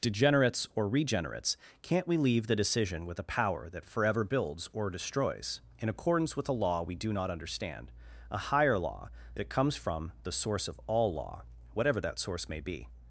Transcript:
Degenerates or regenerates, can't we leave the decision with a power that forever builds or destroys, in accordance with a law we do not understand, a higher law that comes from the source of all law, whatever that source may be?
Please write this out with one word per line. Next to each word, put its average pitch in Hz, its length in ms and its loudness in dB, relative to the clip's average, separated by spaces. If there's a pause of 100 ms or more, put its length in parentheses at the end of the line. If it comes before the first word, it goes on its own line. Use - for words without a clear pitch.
Degenerates 127 720 4
or 107 160 0
regenerates, 101 680 0 (260)
can't 175 240 2
we 170 100 4
leave 120 300 4
the 113 80 4
decision 95 500 2
with 87 140 -6
a 98 40 -6
power 87 460 0
that 85 160 -10
forever 110 380 2
builds 90 500 -2
or 107 160 -2
destroys, 90 720 -2 (160)
in 113 120 -2
accordance 165 460 0
with 143 140 -2
a - 20 0
law 90 300 2
we 87 140 -4
do 107 180 -2
not 92 160 0
understand, 80 640 -6 (400)
a 110 60 -2
higher 139 420 4
law 62 300 -4 (260)
that 104 120 -4
comes 139 280 2
from 82 360 -4 (120)
the 92 80 -4
source 101 360 0
of 76 200 -8
all 110 260 2
law, 57 300 -6 (320)
whatever 117 260 4
that 82 160 -4
source - 320 -4
may 78 100 -4
be? 76 280 -6 (240)